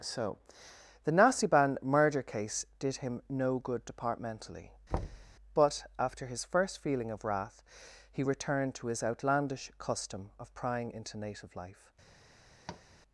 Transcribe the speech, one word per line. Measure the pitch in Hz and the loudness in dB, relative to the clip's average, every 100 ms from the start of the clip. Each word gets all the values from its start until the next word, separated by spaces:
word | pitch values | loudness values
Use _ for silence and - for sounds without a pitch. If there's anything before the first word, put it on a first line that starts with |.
So | - - 107 - - - - - - - | -8 -4 -4 -4 -16 -20 -20 -20 -20 -4
the | - | 2
Nasiban | 165 240 254 - 151 139 135 | 8 6 6 6 6 6 2
Murder | 131 143 151 143 | 2 6 6 2
Case | - 113 107 - - - | -4 -6 -4 -6 -8 -4
did | 135 - | -4 -4
him | 131 120 - | -6 -8 -6
no | 135 131 131 | 0 0 0
good | 123 117 - | -2 -4 -6
departmentally; | - 120 113 113 110 - - 101 - - - - - - - - | -6 -4 -2 -6 -8 -12 -14 -16 -20 -4 -4 -4 -12 -20 -20 -2
but, | - 147 - - - | 6 6 4 -12 -2
after | 127 - 127 | -2 -2 -10
his | 120 | -8
first | - 180 190 - | 0 2 2 -2
feeling | 156 131 113 | -2 -2 -2
of | 104 | -4
wrath, | 110 98 110 - - - - - - | -2 -2 -2 -12 -20 -20 -20 -20 -10
he | - | -2
returned | 135 135 - 139 135 - | 0 0 -2 0 -2 -4
to | 120 | -6
his | 117 | -2
outlandish | 113 117 135 143 143 135 - - | -2 0 2 2 2 -4 -10 -8
custom | - 120 - 98 101 - | -4 -4 -4 -10 -12 -14
of | 120 | -16
prying | - 127 120 120 | -6 -4 -2 -4
into | 113 110 107 | -8 -10 -8
native | 104 101 104 95 | -8 -10 -12 -12
life. | 90 101 - _ - - - - - - - - - - _ | -14 -16 -20 _ -20 -20 -20 -20 -20 -16 -16 -16 -20 -20 _